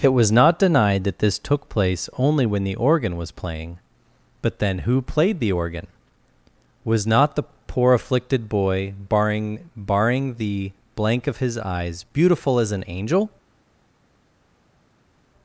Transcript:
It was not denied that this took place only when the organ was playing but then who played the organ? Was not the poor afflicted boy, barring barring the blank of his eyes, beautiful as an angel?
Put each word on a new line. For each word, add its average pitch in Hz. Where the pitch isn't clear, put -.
It 135
was 117
not 135
denied 110
that 98
this 104
took -
place 92
only 139
when 101
the 95
organ 127
was 85
playing 82
but -
then 95
who 123
played 175
the 110
organ? 85
Was 110
not 117
the 143
poor 127
afflicted 123
boy, 98
barring 107
barring 113
the 98
blank 113
of 135
his 120
eyes, 87
beautiful 156
as 110
an 98
angel? 120